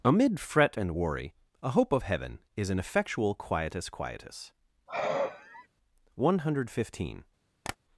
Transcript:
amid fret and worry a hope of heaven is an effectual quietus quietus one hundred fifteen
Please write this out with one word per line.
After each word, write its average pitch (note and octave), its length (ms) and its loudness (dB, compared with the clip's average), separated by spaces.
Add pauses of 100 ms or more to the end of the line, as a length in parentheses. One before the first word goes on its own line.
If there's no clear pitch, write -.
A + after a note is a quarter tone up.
amid G3+ 360 6
fret - 380 4
and F2 180 0
worry D2 400 0 (300)
a C3 80 -2
hope A#3+ 200 4
of C3 120 2
heaven B1+ 380 -4 (180)
is G2 120 0
an F#2+ 100 2
effectual G#2 540 0
quietus E2 560 -2
quietus - 640 -10 (1600)
one F3 240 2
hundred C#3+ 320 -2
fifteen D#2+ 560 -6 (720)